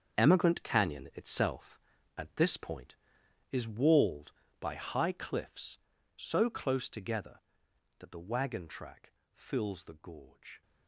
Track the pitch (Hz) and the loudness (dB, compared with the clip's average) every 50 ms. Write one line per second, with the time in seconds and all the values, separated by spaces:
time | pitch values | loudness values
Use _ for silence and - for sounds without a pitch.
0 | _ _ _ - 110 139 180 170 - 165 - - _ - - 113 101 82 73 69 | _ _ _ 6 8 8 8 8 6 2 2 0 _ 2 2 4 4 4 0 -6
1 | 65 71 _ - - - - - 117 87 67 60 - - - _ _ _ _ _ | -10 -12 _ -10 -6 -4 0 2 2 2 0 -4 -14 -20 -20 _ _ _ _ _
2 | _ _ _ - 78 - _ - 117 92 - - - - 80 65 62 - - _ | _ _ _ -12 -12 -10 _ 2 2 2 2 -2 -4 -8 -8 -8 -10 -18 -20 _
3 | _ _ _ _ _ _ _ _ _ _ - 127 113 113 104 110 131 156 165 151 | _ _ _ _ _ _ _ _ _ _ -4 -4 -4 -4 -4 2 4 6 8 8
4 | 117 92 76 73 76 - _ _ _ _ _ _ - 80 76 78 - - - 123 | 6 4 0 -6 -14 -18 _ _ _ _ _ _ -6 -6 -6 -6 -10 -6 -2 -2
5 | 151 185 180 - - - - 110 - - _ - - - - _ _ _ _ _ | -2 -2 -2 -6 -6 -4 -4 -4 -4 -4 _ -12 -12 -12 -12 _ _ _ _ _
6 | _ _ _ - - - - 170 226 240 226 - - 139 131 131 - - - 107 | _ _ _ -12 -6 -2 2 2 2 2 0 -2 0 0 0 0 -2 -4 -8 -8
7 | 95 104 113 107 90 - - - _ _ _ _ _ _ _ _ _ _ _ _ | -4 -4 -4 -4 -4 -8 -16 -18 _ _ _ _ _ _ _ _ _ _ _ _
8 | - 87 - 85 87 95 117 123 135 127 117 98 85 80 - - 80 69 - - | -16 -12 -12 -12 -6 -4 -2 -2 -2 -2 -4 -8 -8 -8 -12 -12 -12 -12 -14 -18
9 | - _ _ _ _ _ _ _ - - - 123 107 104 95 87 - - 80 76 | -20 _ _ _ _ _ _ _ -8 -4 -2 -2 -2 -2 -4 -6 -10 -14 -16 -14
10 | - 90 82 76 67 65 - _ _ - - - _ _ _ _ _ | -14 -14 -14 -14 -16 -20 -20 _ _ -20 -20 -20 _ _ _ _ _